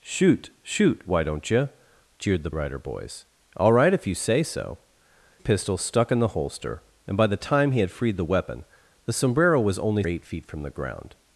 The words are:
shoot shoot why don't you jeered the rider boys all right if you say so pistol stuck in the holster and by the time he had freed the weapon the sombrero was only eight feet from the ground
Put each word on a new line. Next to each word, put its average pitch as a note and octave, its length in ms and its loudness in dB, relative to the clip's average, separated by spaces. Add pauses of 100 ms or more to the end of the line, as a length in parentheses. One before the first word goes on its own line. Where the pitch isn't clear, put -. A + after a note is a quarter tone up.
shoot - 480 2 (120)
shoot - 440 0
why E2+ 180 0
don't D2+ 260 -4
you C3 200 2 (500)
jeered F#2 240 0
the D#2+ 80 -6
rider D2 280 -6
boys A1 480 -12 (300)
all G#2+ 160 4
right C3+ 200 6
if - 140 -2
you F#2+ 80 -2
say B2 300 0
so - 340 -8 (600)
pistol G2 400 0
stuck - 340 0
in A#2+ 80 2
the A2+ 100 2
holster C#2 520 -6 (260)
and G2 80 -2
by G#2+ 120 4
the G2+ 100 0
time C#3+ 340 2
he B2+ 80 2
had F#2 120 0
freed A2 260 -2
the F2 80 -2
weapon E2 400 -2 (400)
the A#2 80 -2
sombrero D3 460 2
was G2+ 200 0
only G#2 260 0
eight F2 180 -4
feet E2 220 -10
from D#2 160 -10
the C#2 80 -8
ground B1 460 -10 (180)